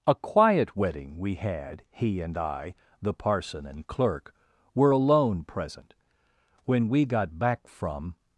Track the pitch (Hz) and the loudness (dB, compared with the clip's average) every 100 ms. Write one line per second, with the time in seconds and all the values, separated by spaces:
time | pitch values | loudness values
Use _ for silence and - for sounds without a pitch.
0 | - 139 - 208 220 185 113 101 95 73 | 2 0 2 4 6 4 2 0 -2 -2
1 | 69 78 98 90 104 82 69 - _ - | -10 -6 -4 -2 -4 -4 -8 -14 _ -4
2 | 117 95 82 85 78 69 80 - _ _ | -2 -2 -4 -4 -4 -6 -10 -14 _ _
3 | 104 - 107 101 - 78 71 73 - - | -6 -2 0 0 -2 -10 -10 -12 -10 -2
4 | 123 78 - _ _ _ _ 123 139 135 | 0 0 -10 _ _ _ _ 2 4 4
5 | 135 151 131 92 78 - 76 - - _ | 4 4 4 -2 -6 -8 -8 -12 -20 _
6 | _ _ _ _ _ _ - 127 113 139 | _ _ _ _ _ _ 0 0 2 2
7 | 139 117 95 80 120 120 - - 87 73 | 2 0 -2 -2 -2 -2 -10 -8 -6 -6
8 | 85 82 _ | -10 -12 _